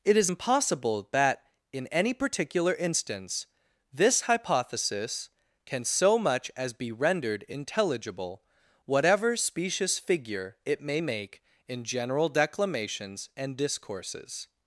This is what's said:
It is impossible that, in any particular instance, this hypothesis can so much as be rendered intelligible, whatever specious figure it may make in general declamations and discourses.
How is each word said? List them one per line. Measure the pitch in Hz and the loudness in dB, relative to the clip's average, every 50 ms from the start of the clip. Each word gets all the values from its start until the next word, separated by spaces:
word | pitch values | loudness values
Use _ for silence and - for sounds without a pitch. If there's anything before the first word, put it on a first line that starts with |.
| _ | _
It | 196 208 | 6 6
is | 214 202 | 6 6
impossible | 175 180 - - 233 254 285 269 - 180 139 123 117 110 104 98 _ | 4 0 -2 2 2 4 4 4 0 -2 0 0 -2 -2 -2 -4 _
that, | - 135 139 135 127 - _ _ _ _ _ _ | 2 4 4 4 2 0 _ _ _ _ _ _
in | - 135 127 | -10 -10 -8
any | - - 165 190 240 254 | -2 0 0 2 0 0
particular | _ - 185 - - 165 - - 180 170 180 185 | _ -2 -2 0 -2 -4 0 0 0 2 2 0
instance, | - 170 170 160 - - - 107 98 95 92 - - - _ _ _ _ _ _ _ _ _ - | 0 -2 0 0 -2 -2 -4 -8 -8 -8 -8 -8 -8 -8 _ _ _ _ _ _ _ _ _ 0
this | 131 190 247 254 - | 4 4 4 4 4
hypothesis | - - 233 233 - - 165 127 123 - - 110 - - 107 101 107 127 - - - - _ _ _ _ _ _ _ | 2 2 0 0 2 0 0 0 0 -2 -6 -4 -4 -2 -2 -2 -4 -4 -6 -10 -10 -12 _ _ _ _ _ _ _
can | - 143 127 120 | -6 -6 -4 -2
so | - - - 180 196 220 | -2 0 4 6 6 6
much | 233 208 156 127 123 - - - | 6 4 2 0 0 -4 -8 -8
as | - 131 127 113 | -6 -6 -6 -6
be | _ 127 117 | _ -8 -8
rendered | 110 113 139 165 185 175 131 110 104 101 - | -4 0 2 2 2 2 0 -2 -2 -4 -6
intelligible, | - - 143 143 - - 220 214 180 131 113 - 113 92 92 92 87 92 _ _ _ _ _ _ _ _ _ _ | -10 -10 -10 -10 -4 0 0 2 2 0 -2 -4 -10 -8 -8 -8 -8 -8 _ _ _ _ _ _ _ _ _ _
whatever | - 135 139 143 170 196 202 220 233 233 | 0 2 4 6 6 4 4 2 0 0
specious | 214 - - _ 165 175 185 170 - 190 175 - | 0 -2 -4 _ -2 -4 -2 -2 -2 0 -2 -2
figure | - - - 185 160 123 110 101 95 92 95 - _ _ | -4 0 0 0 0 0 -4 -4 -4 -4 -6 -10 _ _
it | 139 147 - | -4 -4 -2
may | 139 143 143 160 | -2 -4 -2 -2
make | 170 147 113 104 101 - - - _ _ _ _ _ - | -2 -2 -4 -4 -6 -8 -14 -20 _ _ _ _ _ -10
in | 127 123 117 | -8 -8 -6
general | 110 123 123 120 123 131 147 165 160 | -4 -2 -2 -2 0 2 2 2 2
declamations | 139 151 151 156 - - 202 196 160 117 107 104 - - 104 98 98 95 - - _ | 4 2 2 2 2 -2 -2 0 0 -2 -4 -4 -6 -8 -8 -10 -10 -12 -12 -14 _
and | 135 135 135 131 | -6 -6 -6 -2
discourses. | 123 143 143 - - - - 104 92 85 - - - - - - - - _ _ _ _ | -2 -2 -2 -2 -6 -8 -8 -10 -8 -8 -10 -12 -12 -12 -12 -14 -14 -14 _ _ _ _